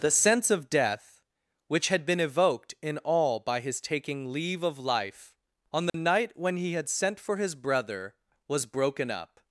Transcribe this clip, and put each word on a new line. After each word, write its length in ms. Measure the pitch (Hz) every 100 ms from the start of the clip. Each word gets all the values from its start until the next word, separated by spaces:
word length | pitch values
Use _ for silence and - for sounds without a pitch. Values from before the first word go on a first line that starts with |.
The 80 | 151
sense 400 | - 208 240 -
of 180 | 196 135
death, 540 | 151 117 107 - - _ _ _ _ _
which 220 | 165 -
had 180 | 190 147
been 120 | 175
evoked 540 | 160 135 185 123 - -
in 160 | 156 147
all 420 | - 165 147 113
by 200 | 123 123
his 200 | 131 127
taking 520 | - 147 147 139 131
leave 320 | 139 170 180
of 160 | 170 139
life 580 | 131 117 98 - - _ _ _ _
on 140 | 156
the 160 | 175 165
night 300 | 170 196 240
when 220 | - 180 180
he 160 | 180
had 160 | 170 147
sent 300 | - 196 208
for 180 | - 202
his 160 | 202
brother, 640 | 147 131 135 110 98 98 _ _ _ -
was 180 | 143
broken 460 | - 131 135 135 123
up. 280 | 95 82 _ _